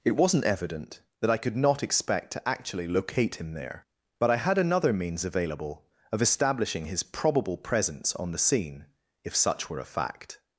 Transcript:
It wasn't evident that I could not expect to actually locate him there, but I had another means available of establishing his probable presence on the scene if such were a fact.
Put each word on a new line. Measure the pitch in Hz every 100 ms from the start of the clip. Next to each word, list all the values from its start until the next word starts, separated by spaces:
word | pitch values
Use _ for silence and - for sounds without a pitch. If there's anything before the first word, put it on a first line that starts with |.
It | 120
wasn't | 110 180 165
evident | - 95 85 80 - - _ _
that | 113
I | 113
could | 127
not | 110 143 139
expect | - - - 98 -
to | - 123
actually | 131 - 95 85
locate | 90 95 - 110
him | - 80
there, | 78 65 - _ _ _ _
but | 117
I | 117
had | 165 196
another | 170 180 151
means | 101 87 85
available | 90 90 85 76 76 73 _ _ _
of | 107
establishing | 117 - 139 131 107 87
his | 80 90
probable | - - 156 143 92 87
presence | - 113 95 71 -
on | - 87
the | 82
scene | - 127 78 71 - _ _ _
if | -
such | - 95 76 -
were | 76
a |
fact. | 67 - 64 - - - _